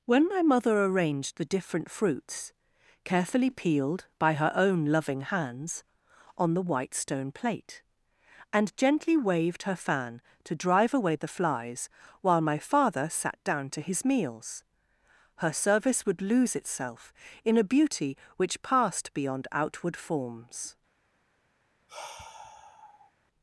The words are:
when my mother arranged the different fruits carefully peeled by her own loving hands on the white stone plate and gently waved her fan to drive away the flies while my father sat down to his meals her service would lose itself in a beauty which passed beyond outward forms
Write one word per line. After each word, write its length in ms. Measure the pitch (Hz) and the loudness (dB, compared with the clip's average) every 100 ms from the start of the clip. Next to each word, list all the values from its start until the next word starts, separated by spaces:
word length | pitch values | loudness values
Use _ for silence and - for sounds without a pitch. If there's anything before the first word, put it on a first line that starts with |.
when 220 | - 247 330 | 4 4 4
my 140 | 392 | 4
mother 420 | 330 247 226 208 | 4 4 4 2
arranged 540 | 196 190 160 143 135 - | 2 2 2 0 -6 -8
the 80 | |
different 420 | 160 190 - 175 - | -4 -4 -2 -6 -6
fruits 640 | - 202 135 - - - _ _ _ _ _ | -2 0 0 -6 -14 -14 _ _ _ _ _
carefully 480 | - 180 180 254 254 | -2 0 2 0 0
peeled 560 | - 175 147 135 180 - _ | 0 0 2 0 -4 -8 _
by 160 | 160 | 2
her 180 | 147 156 | 4 0
own 320 | - 196 180 147 | 2 2 2 2
loving 340 | 160 156 135 | 2 0 -6
hands 640 | 139 196 135 123 160 - _ _ _ _ - - | -4 -4 -4 -6 -10 -10 _ _ _ _ -20 -2
on 160 | 170 | 0
the 120 | 170 175 | 2 0
white 280 | 135 - | -2 -2
stone 360 | - - 139 135 | -6 -4 -4 -4
plate 520 | - 240 190 - - _ _ _ _ _ - - | -4 -4 -4 -10 -20 _ _ _ _ _ -20 -2
and 240 | 208 214 | 0 0
gently 400 | - 262 294 - | 2 2 2 2
waved 480 | 320 208 170 170 170 | 2 4 2 0 -2
her 120 | 202 | -6
fan 440 | 180 - 143 120 120 _ _ | -4 -2 -2 -2 -12 _ _
to 120 | - | -10
drive 400 | 165 180 185 233 | -4 4 4 4
away 220 | 277 185 156 | 2 0 -2
the 100 | |
flies 640 | 151 - 170 127 117 120 - _ - _ | -4 -2 0 0 -6 -10 -12 _ -20 _
while 200 | 190 170 | 2 4
my 180 | 156 151 | 2 -2
father 500 | - 285 262 143 156 | 0 2 2 0 -4
sat 340 | - - - | -2 -4 -4
down 260 | - 151 135 | -4 -4 -4
to 100 | - | -8
his 240 | 147 185 | -4 -2
meals 580 | 262 269 147 113 - - _ _ _ _ _ _ _ - | 0 0 0 -6 -14 -16 _ _ _ _ _ _ _ -4
her 120 | 165 | -4
service 540 | - 208 208 269 240 | 0 2 2 2 0
would 160 | - 180 | -2 -2
lose 340 | 190 247 247 | 2 2 2
itself 580 | - - - 127 113 - _ - - | 0 -8 -8 -8 -10 -20 _ -20 -4
in 140 | 226 226 | 2 2
a 120 | 190 | 4
beauty 480 | 269 311 - 143 135 - - | 4 4 0 -6 -6 -18 -4
which 260 | 185 - | -2 -2
passed 500 | - 262 214 - - | 0 2 2 -2 -8
beyond 360 | - 139 131 131 | -6 -4 -4 -4
outward 460 | 147 151 - 175 - | -4 -4 -4 -8 -8
forms 800 | - 156 123 113 120 - - - _ _ _ _ _ _ _ _ _ _ _ - - - - - - - - - - _ _ _ _ _ | -6 -4 -4 -10 -14 -14 -14 -16 _ _ _ _ _ _ _ _ _ _ _ -18 -18 -18 -20 -20 -20 -20 -20 -20 -20 _ _ _ _ _